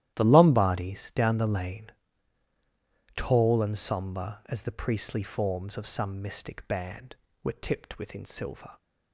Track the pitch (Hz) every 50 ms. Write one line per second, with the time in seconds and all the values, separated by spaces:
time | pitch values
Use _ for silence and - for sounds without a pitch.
0 | _ _ _ - 110 110 131 160 175 165 131 113 98 92 92 90 90 92 98 -
1 | - - _ - 117 113 113 113 113 107 104 95 90 90 92 104 110 - - _
2 | _ _ _ _ _ _ _ _ _ _ _ _ _ _ _ _ _ _ _ _
3 | _ _ _ - - - 127 120 113 113 120 113 107 104 107 104 - - 110 92
4 | 95 95 92 92 90 101 104 - _ - 131 110 - 113 - - - - 113 104
5 | - - - 110 98 - - - 107 98 92 92 95 98 - - 107 - - -
6 | 107 98 98 98 98 101 - - - - - - - _ 107 92 90 90 95 -
7 | 131 127 - _ _ _ _ _ - - - _ - - 147 - - _ - -
8 | - - - 104 95 - - - 110 78 - - - - - _ _ _ _ _
9 | _ _